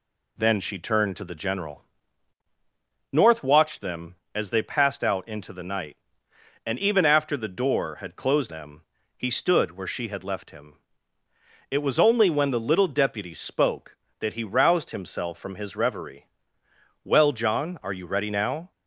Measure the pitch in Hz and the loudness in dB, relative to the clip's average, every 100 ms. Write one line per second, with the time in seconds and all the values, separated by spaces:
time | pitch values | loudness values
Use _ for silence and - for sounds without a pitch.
0 | _ _ _ - 113 107 - 92 - 110 | _ _ _ 0 2 2 -2 -8 0 2
1 | 104 92 85 82 95 95 80 71 _ _ | 2 -2 -10 -6 -4 -4 -6 -12 _ _
2 | _ _ _ _ _ _ _ _ _ _ | _ _ _ _ _ _ _ _ _ _
3 | _ 139 214 220 135 147 156 - 95 85 | _ 4 6 4 4 4 4 -2 -6 -6
4 | 85 - _ 107 98 113 107 - 139 - | -10 -16 _ -6 0 -2 0 0 0 0
5 | 113 95 104 107 - 90 87 98 78 - | -2 -2 -4 -10 -8 -10 -6 -6 -6 -14
6 | _ _ _ _ _ _ - 117 202 190 | _ _ _ _ _ _ -8 -2 0 2
7 | 160 156 - 143 110 92 131 113 82 78 | 4 2 2 -4 -4 -2 0 0 -2 -6
8 | 92 - 131 147 131 80 73 76 _ _ | -12 -4 0 0 -2 -8 -12 -16 _ _
9 | _ _ 127 - - 175 92 87 92 - | _ _ -6 -2 2 2 2 -4 -8 -6
10 | 113 98 95 95 - 78 73 71 _ _ | -6 -6 -6 -8 -8 -18 -20 _ _ _
11 | _ _ _ _ _ _ _ 143 143 127 | _ _ _ _ _ _ _ -2 0 4
12 | 214 240 196 147 143 120 113 170 185 135 | 4 6 4 4 2 0 2 2 2 2
13 | 135 110 87 80 - - 135 73 - _ | 0 0 -10 -12 -8 0 2 0 -12 _
14 | _ _ 110 110 107 117 147 175 - 107 | _ _ -6 -4 -2 2 4 2 -2 -8
15 | 90 - 87 82 95 92 104 101 120 107 | -6 -4 -6 -6 -10 -8 -8 -2 -2 -2
16 | 78 67 _ _ _ _ _ _ _ _ | -10 -14 _ _ _ _ _ _ _ _
17 | 92 131 147 117 113 113 160 180 98 92 | 2 4 4 2 0 0 -4 -8 -8 -8
18 | 90 98 104 104 107 147 175 _ | -2 -2 0 -2 -2 -2 -8 _